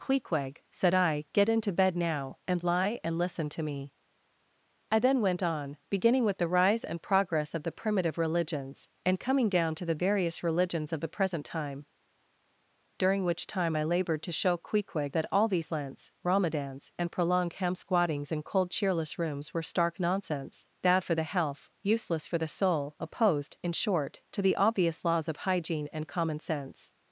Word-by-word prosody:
"Queequeg," 160 - -1
said 180 -1 +3
I, 160 -5 +2
"get 200 0 +4
into 225 -2 +2
bed 190 0 +3
now, 155 -6 -2
and 180 -1 0
lie 185 +6 +1
and 165 0 -2
listen 175 -3 -1
to 155 - -2
me." 140 -2 -5 1.0
I 220 - +4
then 255 +2 +4
went 185 -2 +1
on, 150 -4 -2
beginning 230 +5 +4
with 200 -2 0
the 175 - +2
rise 185 +6 +4
and 170 - -6
progress 170 -6 +1
of 165 - -2
the 165 - -3
primitive 185 -8 -1
religions, 160 -4 -2 0.2
and 185 0 +3
coming 260 -2 +2
down 170 -5 +2
to 175 - -3
the 165 -1 0
various 180 0 +1
religions 170 -2 0
of 160 -3 -3
the 165 0 -5
present 190 -7 -1
time, 145 -3 -5 1.1
during 190 0 +2
which 175 -1 +1
time 170 -5 -1
I 155 - +1
labored 170 -1 0
to 175 - -4
show 180 +2 +3
Queequeg 170 -6 -2
that 160 - 0
all 215 +3 +4
these 175 -5 -1
Lents, 145 -4 -6
Ramadans, 155 -7 -1
and 175 -1 -1
prolonged 180 -1 +1
ham 180 -2 -1
squattings 175 -6 0
in 155 -1 -2
cold, 185 +2 0
cheerless 180 -5 0
rooms 150 -2 -4
were 165 - -1
stark 170 +2 0
nonsense; 170 -6 -3 0.2
bad 180 0 +5
for 170 - 0
the 160 - 0
health; 160 -4 -2
useless 200 -7 +1
for 170 - -1
the 160 -1 -2
soul; 155 -4 +1
opposed, 165 - 0
in 175 -1 -1
short, 170 -6 0
to 200 - -1
the 190 - +4
obvious 190 -6 +2
laws 165 -2 +1
of 160 -2 -3
Hygiene 165 -5 -1
and 155 0 -5
common 155 0 -2
sense. 145 -4 -6
170 Hz, 180 wpm, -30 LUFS, 155-190 Hz, 1.1 s, bad